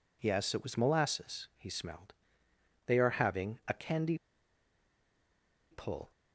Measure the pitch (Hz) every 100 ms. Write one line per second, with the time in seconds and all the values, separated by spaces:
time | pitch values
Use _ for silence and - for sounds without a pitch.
0 | _ _ 110 95 - - 127 - 123 160
1 | 147 - - - - _ 98 - 87 78
2 | 98 - _ _ _ _ _ _ - 123
3 | 123 - 110 92 95 113 - - - 160
4 | 160 160 _ _ _ _ _ _ _ _
5 | _ _ _ _ _ _ _ - - 78
6 | - _ _